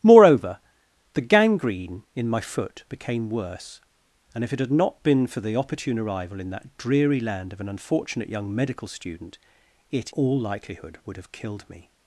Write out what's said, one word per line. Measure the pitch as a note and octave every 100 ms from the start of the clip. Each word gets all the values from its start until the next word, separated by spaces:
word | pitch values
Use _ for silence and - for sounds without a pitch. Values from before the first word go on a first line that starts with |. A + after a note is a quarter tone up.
Moreover, | A3 A#3 F#3+ C3 F#2 - _ _ _ _ _
the | -
gangrene | A#2+ G#3 A3 G3+ B2+ F#2 F2+ F2+ _
in | - A#2
my | A2+
foot | - - G#2 - -
became | - - A#2+ A2
worse, | A2+ F2+ F2+ - - _ _ _ _ _
and | A2+
if | A#2
it | C3
had | C3
not | D3 F#3+ -
been | D3+ C3+ B2+
for | -
the | G#2+
opportune | A2+ C#3 D3 - A2+
arrival | G#2+ F#2+ F2+ G2
in | F#2
that | F#2+ - -
dreary | A#2+ C#3 C#3+ C#3
land | A2+ F#2+ F#2
of | F#2
an | G2+
unfortunate | G2 - D#3+ - A#2+ -
young | G#2+ G2+
medical | G#2+ C3+ A#2+ G#2
student, | - F2+ E2 F2 - _ _ _ _ _
it | C3+ -
all | - C3 C3+
likelihood | A2+ G2+ - F#2 D#2+ D#2+
would | - F#2+
have | -
killed | - A2+ G#2 -
me. | E2+ - _